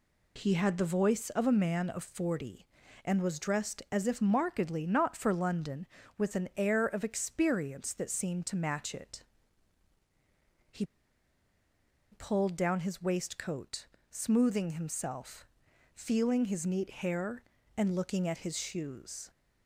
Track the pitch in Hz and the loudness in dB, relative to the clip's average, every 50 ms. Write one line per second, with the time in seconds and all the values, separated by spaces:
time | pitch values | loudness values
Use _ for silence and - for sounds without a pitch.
0 | _ _ _ _ _ _ _ - - 202 190 170 196 202 180 175 185 165 175 185 | _ _ _ _ _ _ _ -2 2 2 4 4 4 2 2 2 0 0 2 4
1 | 190 208 233 220 - - - - 226 262 247 208 185 170 170 175 180 175 - 175 | 4 4 4 2 -2 -4 -2 0 4 4 4 4 4 2 0 0 -2 -2 -4 -6
2 | - - - - 175 170 170 151 139 117 92 - - _ _ _ - - - - | -10 -10 -6 -4 -2 -2 -2 -2 -4 -10 -12 -16 -20 _ _ _ -20 -20 -20 -8
3 | _ - 190 190 180 180 160 151 - 196 196 208 214 - - - - _ - 202 | _ 0 2 2 2 0 -2 -2 -2 0 0 0 0 -2 -8 -10 -8 _ -2 0
4 | 190 233 240 - 220 196 208 262 330 359 - - 175 160 165 160 156 175 196 277 | 0 0 0 2 4 4 4 4 2 2 0 -2 -2 0 -2 -4 0 2 2 2
5 | 330 - - - - 233 185 175 180 180 175 170 156 151 135 147 185 _ - - | 2 2 -2 0 2 2 2 2 0 0 0 -2 -4 -4 -6 -8 -10 _ -16 -20
6 | - - _ - 208 202 - 190 180 - _ - 196 202 214 220 226 - - 202 | -20 -20 _ -2 -2 0 0 -2 -4 -4 _ 0 2 2 4 4 2 2 0 -2
7 | 202 220 - - - - _ - 330 320 262 190 151 139 135 139 - - - - | -4 -4 -4 -4 -6 -4 _ 2 4 4 4 2 0 -4 -6 -8 -8 -8 -4 -4
8 | 165 - - - - 180 175 175 175 - - 180 165 156 147 147 - - - 139 | -4 -4 -2 -2 -2 -2 -2 -2 -2 -2 -2 0 0 0 0 -2 -4 -8 -8 -8
9 | - _ - - - _ _ _ _ _ _ _ _ _ _ _ _ _ _ _ | -12 _ -16 -18 -18 _ _ _ _ _ _ _ _ _ _ _ _ _ _ _
10 | _ _ _ _ _ _ _ _ _ _ _ _ _ _ _ - 208 - _ _ | _ _ _ _ _ _ _ _ _ _ _ _ _ _ _ -6 -6 -6 _ _
11 | _ _ _ _ _ _ _ _ _ _ _ _ _ _ _ _ _ _ _ _ | _ _ _ _ _ _ _ _ _ _ _ _ _ _ _ _ _ _ _ _
12 | _ _ - _ - - 214 196 196 196 175 160 180 175 185 185 160 196 175 - | _ _ -20 _ -4 0 2 2 2 2 2 2 2 2 2 2 0 -2 -4 -2
13 | 175 185 180 180 - - - - - 180 156 127 - _ - - - _ - _ | 0 0 0 0 -2 -4 -8 -8 -6 -4 -4 -4 -6 _ -12 -12 -12 _ -20 _
14 | _ _ - - - - 220 233 247 247 196 208 185 170 156 165 165 156 - - | _ _ -10 -4 2 4 6 6 6 6 4 2 -2 -2 -4 -4 -6 -6 -6 -4
15 | - 139 131 127 120 - - - - _ _ _ _ _ _ _ _ _ _ - | -4 -4 -6 -6 -10 -12 -16 -18 -20 _ _ _ _ _ _ _ _ _ _ -14
16 | - - 226 226 226 240 247 247 247 196 202 170 156 180 185 190 190 - - - | -2 0 2 4 4 4 4 2 2 2 0 0 0 0 0 0 -2 -2 -6 -4
17 | - 180 175 175 185 208 240 240 _ _ _ _ _ _ _ - 208 190 180 185 | -2 -2 0 0 -2 -4 -6 -10 _ _ _ _ _ _ _ 0 0 2 2 0
18 | 185 - - 190 180 170 165 - - 175 160 - - - - 180 156 143 131 113 | -2 0 -2 0 0 0 -2 -4 -6 -6 -6 -6 -8 -4 -4 -6 -6 -6 -8 -12
19 | - - - - - - _ _ _ _ _ _ _ | -12 -12 -12 -12 -12 -16 _ _ _ _ _ _ _